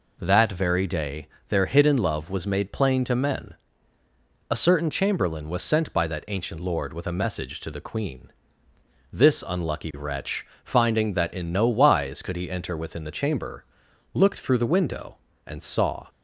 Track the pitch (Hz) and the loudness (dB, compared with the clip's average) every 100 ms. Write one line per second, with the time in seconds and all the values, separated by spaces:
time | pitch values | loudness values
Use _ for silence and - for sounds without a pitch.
0 | _ _ 87 101 113 90 90 90 95 87 | _ _ 4 4 4 2 0 2 0 -2
1 | 71 73 76 _ _ 98 92 139 147 139 | -4 -6 -12 _ _ 0 4 4 6 4
2 | 87 78 80 92 95 98 98 - 135 131 | 2 0 -2 -4 0 -2 -2 0 2 2
3 | 123 123 143 127 101 - _ _ _ _ | 0 0 0 -4 -8 -18 _ _ _ _
4 | _ _ _ _ _ 120 - 175 165 - | _ _ _ _ _ 0 4 4 2 0
5 | 196 175 90 80 76 87 - 151 165 - | 0 2 0 -2 -4 -4 0 0 2 0
6 | 85 76 - 98 - 85 90 82 71 80 | 0 -4 -4 -6 -4 -4 -2 -2 -2 -6
7 | 90 87 110 - 65 - - 73 - 117 | -4 -2 -2 -2 -8 -8 -8 -8 -6 -6
8 | 98 64 65 _ _ _ _ _ _ _ | -6 -8 -18 _ _ _ _ _ _ _
9 | _ 90 147 147 80 90 82 76 80 - | _ 4 4 4 -4 -2 -2 -4 -6 -8
10 | 71 69 - - - - - 123 117 110 | -6 -4 -4 -8 -10 -20 0 2 2 2
11 | 110 92 85 98 85 90 120 110 143 85 | 0 0 -2 -2 -2 2 2 6 4 4
12 | 69 71 - 87 82 90 87 82 80 85 | 0 -6 -6 -6 -4 -6 -4 -4 -4 -6
13 | 78 - 143 143 64 64 _ _ _ _ | -8 -2 -2 -2 -4 -10 _ _ _ _
14 | _ - 196 - - 127 120 180 160 - | _ 2 2 2 0 2 4 2 0 -4
15 | - - _ _ - 73 - - 90 69 | -10 -16 _ _ -12 -8 -2 2 0 0
16 | - _ | -12 _